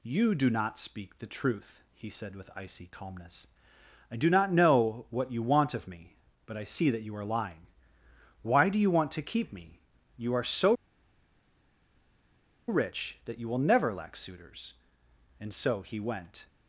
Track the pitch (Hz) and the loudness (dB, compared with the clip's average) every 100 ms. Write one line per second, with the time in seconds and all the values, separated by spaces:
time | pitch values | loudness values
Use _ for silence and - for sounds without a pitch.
0 | 113 156 233 170 131 113 110 - - 110 | -2 0 2 4 2 2 -2 -4 -10 -10
1 | 95 _ 110 - 135 104 - - _ _ | -14 _ -14 -2 -2 -2 -8 -20 _ _
2 | 107 - 104 98 92 98 95 - 90 - | -14 -10 -12 -12 -14 -14 -12 -14 -16 -14
3 | 95 92 87 - - _ _ - - - | -12 -12 -14 -16 -18 _ _ -20 -20 -20
4 | _ 117 160 185 196 175 170 131 113 113 | _ 0 4 4 4 6 8 8 4 -2
5 | - 120 131 117 113 147 139 113 98 85 | -6 -4 -2 -2 2 4 4 -2 -8 -16
6 | 85 _ _ _ - 107 104 - 160 113 | -18 _ _ _ -12 -10 -8 0 0 0
7 | 107 104 104 113 101 82 85 _ _ _ | -6 -8 -4 -4 -4 -12 -20 _ _ _
8 | - - - _ 110 131 190 208 202 170 | -20 -20 -20 _ 2 4 4 4 4 4
9 | 147 - 147 226 226 95 82 82 _ _ | 2 -4 -4 -4 -4 -10 -16 -20 _ _
10 | _ - 120 123 117 - 196 240 _ _ | _ -6 -2 -2 -2 2 4 4 _ _
11 | _ _ _ _ _ _ _ _ _ _ | _ _ _ _ _ _ _ _ _ _
12 | _ _ _ _ _ _ - 190 98 - | _ _ _ _ _ _ -2 0 0 -4
13 | - - - 117 113 123 147 240 139 92 | -10 -10 -12 -8 -4 0 4 4 2 -4
14 | 80 - - 90 - - - - _ _ | -10 -14 -14 -16 -18 -18 -18 -20 _ _
15 | _ _ _ _ 107 - 139 107 92 107 | _ _ _ _ -10 -2 -2 -2 -4 -8
16 | 107 104 85 - - _ | -6 -6 -10 -18 -20 _